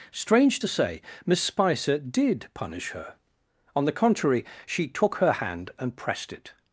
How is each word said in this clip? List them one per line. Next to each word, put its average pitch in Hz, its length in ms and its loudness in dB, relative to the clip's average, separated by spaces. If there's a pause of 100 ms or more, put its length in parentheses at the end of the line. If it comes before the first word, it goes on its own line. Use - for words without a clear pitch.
(100)
Strange 254 480 4
to 214 80 -4
say, 92 340 -2 (240)
Miss 170 160 2
Spicer 151 560 0
did 151 560 0
punish - 380 -8
her. - 240 -12 (600)
On 143 100 2
the 151 60 2
contrary, 170 540 2 (200)
she - 220 -4
took - 280 0
her 165 180 4
hand 90 440 -6
and 127 180 -6
pressed - 380 -8
it. - 200 -18 (200)